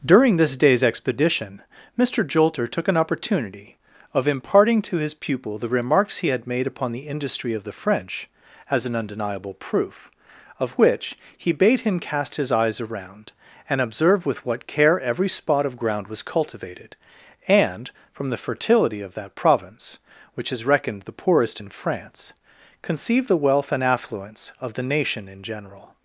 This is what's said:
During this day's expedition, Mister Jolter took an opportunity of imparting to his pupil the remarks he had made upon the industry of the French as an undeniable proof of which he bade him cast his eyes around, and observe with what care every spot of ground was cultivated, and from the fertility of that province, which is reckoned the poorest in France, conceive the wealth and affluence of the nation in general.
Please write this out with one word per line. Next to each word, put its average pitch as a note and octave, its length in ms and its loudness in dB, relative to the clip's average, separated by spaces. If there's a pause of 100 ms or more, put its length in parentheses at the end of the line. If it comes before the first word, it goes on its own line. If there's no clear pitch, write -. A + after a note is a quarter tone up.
During G3+ 340 6
this D3+ 180 2
day's C3 260 6
expedition, A#2 800 0 (340)
Mister A#3+ 280 0
Jolter D#3 440 2
took - 200 -2
an F3+ 100 2
opportunity B2+ 800 -2 (380)
of C3+ 120 2
imparting G#3 560 4
to - 140 -4
his D3+ 160 -2
pupil A2 460 -6
the A2+ 100 -4
remarks B2+ 480 2
he E3 120 -2
had A#2+ 200 -2
made B2 180 -2
upon B2 280 -4
the C3+ 120 -10
industry C#3+ 460 -4
of G#2 120 -4
the G#2 80 -8
French - 580 -4 (400)
as B2+ 160 0
an A#2+ 100 -4
undeniable G#2 560 -6
proof - 580 -4 (480)
of B2+ 200 -4
which D3+ 400 2 (180)
he - 160 -2
bade G#3 300 2
him F#3 180 -2
cast - 360 -4
his C3 140 -2
eyes A2+ 300 0
around, G#2+ 540 -12 (340)
and C3+ 140 0
observe E3 440 2
with C3+ 200 -2
what B2 200 -4
care D3+ 360 4
every C3 260 0
spot C#3+ 380 0
of B2 120 -6
ground G#2+ 300 -2
was G#2+ 140 -6
cultivated, - 720 -6 (500)
and B2 440 2 (240)
from C#3 160 -6
the A#2+ 80 -2
fertility A#2+ 640 0
of F#2+ 120 -12
that G2 220 -12
province, A2 640 0 (360)
which - 180 -6
is A#2 140 -6
reckoned B2+ 360 0
the - 100 -14
poorest C#3+ 480 0
in G2+ 120 -14
France, - 640 -10 (500)
conceive A#3 460 -2
the F#3+ 100 4
wealth C#3+ 340 2
and C3 120 -2
affluence A2 760 -4
of A#2+ 140 -8
the B2+ 100 -6
nation B2+ 460 -4
in G2 120 -18
general. G2+ 520 -14 (100)